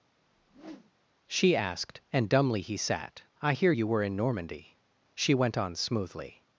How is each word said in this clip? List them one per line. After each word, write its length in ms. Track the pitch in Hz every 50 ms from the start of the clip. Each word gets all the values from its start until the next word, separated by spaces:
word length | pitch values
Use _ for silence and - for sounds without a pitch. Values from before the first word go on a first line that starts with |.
| _ _ _ _ _ _ _ _ _ _ _ 269 311 330 294 - - _ _ _ _ _ _ _ _ _
she 280 | - - - 185 160
asked, 440 | 113 107 92 87 - - - - - _ _
and 180 | - 135 113 95
dumbly 320 | 135 131 139 131 117 101
he 140 | 90 - 104
sat. 480 | 92 - - 104 80 78 - _ - - _ _ _
"I 120 | - 147 139
hear 180 | 143 190 180
you 160 | 156 117 110
were 160 | 107 113 107
in 120 | 104 98 98
Normandy," 600 | 98 110 131 120 95 85 80 - 73 - - _ _ _ _ _ _ _ _ _
she 180 | - - -
went 240 | 143 127 127 120 -
on 180 | 120 101 90 85
smoothly. 680 | - - - 113 110 95 87 - - 143 - - - _ _ _